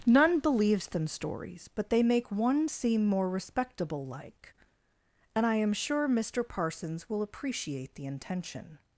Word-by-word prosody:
"None 305 +8 +8
believes 215 - +3
them 170 -3 -2
stories, 165 +2 -7
but 210 +1 -4
they 230 0 +6
make 240 -1 +3
one 250 +9 +2
seem 230 -8 +1
more 190 -2 +2
respectable 185 - -4
like, 135 +3 -14 0.8
and 220 +1 +3
I 225 -1 +3
am 215 -1 +2
sure 295 +7 0
Mister 240 -1 +1
Parsons 165 -4 -5
will 210 -1 -2
appreciate 160 - -5
the 140 - -11
intention." 155 +2 -8
210 Hz, 145 wpm, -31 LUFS, 170-240 Hz, 0.8 s, None